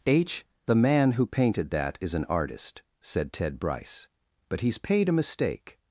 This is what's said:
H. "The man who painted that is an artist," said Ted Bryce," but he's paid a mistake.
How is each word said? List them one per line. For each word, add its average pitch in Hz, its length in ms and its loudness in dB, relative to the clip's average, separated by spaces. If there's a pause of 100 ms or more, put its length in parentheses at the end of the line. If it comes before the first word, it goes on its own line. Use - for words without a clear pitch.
H. 160 400 2 (200)
"The 117 100 4
man 135 380 6
who 120 120 2
painted 107 440 0
that 71 320 -2
is 82 120 -4
an 78 120 0
artist," 78 560 -4 (200)
said 76 300 -4
Ted 73 280 -6
Bryce," - 480 -6 (420)
but - 120 -4
he's 117 160 -2
paid 202 320 0
a 170 40 2
mistake. 143 680 -2 (120)